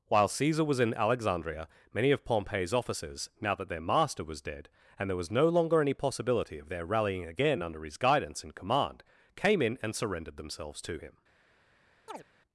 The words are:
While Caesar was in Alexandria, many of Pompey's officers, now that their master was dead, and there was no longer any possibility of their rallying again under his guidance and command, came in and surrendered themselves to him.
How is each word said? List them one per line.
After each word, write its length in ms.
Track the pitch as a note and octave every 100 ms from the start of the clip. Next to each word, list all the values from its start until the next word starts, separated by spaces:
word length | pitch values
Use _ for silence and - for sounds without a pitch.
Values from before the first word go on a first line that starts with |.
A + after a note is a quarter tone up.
| _
While 200 | G#2+ G2+
Caesar 380 | - C#3+ D#3+
was 140 | D#3 C3
in 140 | A2+
Alexandria, 720 | A2+ A2 B2 G#2+ F2 D#2+ D#2 D#2+ - _
many 180 | G2+ C3
of 140 | C3+
Pompey's 480 | - A2+ G2 G2+ F2+
officers, 560 | A#2+ A#2 G2+ D2+ C#2+ - _
now 160 | G#2
that 140 | G2 F#2
their 120 | E2
master 420 | E2+ C3+ D3+ -
was 180 | D#2 D#2
dead, 280 | - C#2+ - _ _ -
and 100 | G2
there 80 | F2+
was 140 | E2+
no 160 | A2+ D#3+
longer 320 | E3+ E3 D#3+
any 120 | C#3+
possibility 680 | - C#3 - A#2 A#2 F2 D2+
of 100 | D2
their 160 | F2
rallying 400 | E2 A2 G#2 F#2
again 360 | E2+ E2 D3+ B2+
under 220 | E2+ D#2+
his 140 | D#2 -
guidance 460 | B2+ C#3+ E2 D2+
and 120 | D#2
command, 500 | - F#2 C3+ G2 - - _ _ -
came 260 | F#3+ G#3
in 160 | A2+ -
and 120 | G#2+
surrendered 420 | - A#2 F2 D#2+ D2+
themselves 460 | D2+ - D2+ D2
to 160 | - F2
him. 220 | C#2 _ _ _ _ _ _ _ _ _ - E4 - _ _